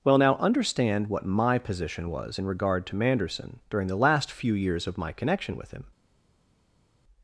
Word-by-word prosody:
"Well, 135 -1 +7
now 135 0 +7
understand 125 - +1
what 100 -1 -3
my 115 +6 +3
position 85 -7 -6
was 85 +3 -7
in 95 - -4
regard 95 -1 -1
to 95 - -8
Manderson 125 +2 -1
during 100 -3 -1
the 95 - -3
last 140 +5 +4
few 120 -4 -2
years 95 -4 -1
of - - -6
my - - -5
connection - - -2
with - - -13
him. - - -14
105 Hz, 175 wpm, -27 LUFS, 95-130 Hz, -, Well